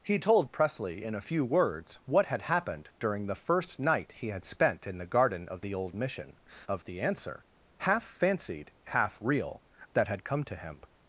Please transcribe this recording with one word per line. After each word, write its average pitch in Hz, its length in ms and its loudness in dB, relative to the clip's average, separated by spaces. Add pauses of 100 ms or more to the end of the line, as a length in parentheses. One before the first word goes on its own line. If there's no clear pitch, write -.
He 202 140 2
told 190 340 4
Presley 104 520 0
in 110 100 -4
a 101 80 -4
few 160 240 0
words 117 600 2
what 175 200 4
had 120 160 -2
happened 101 460 -2 (120)
during 104 260 0
the 98 100 -2
first - 420 0
night 131 340 0
he - 160 -8
had 98 180 -6
spent 120 400 2
in 95 100 -6
the 90 100 -8
garden 101 440 2
of 90 100 -8
the 101 140 -6
old 92 200 -4
Mission, 101 420 -6 (340)
of 98 140 -2
the 90 180 -8
Answer, 151 420 -4 (360)
half 208 220 2
fancied, 170 720 -2 (120)
half 110 360 0
real, 117 420 -2 (300)
that 113 160 4
had 101 160 -4
come 147 200 -2
to 98 120 -6
him. 78 260 -12 (260)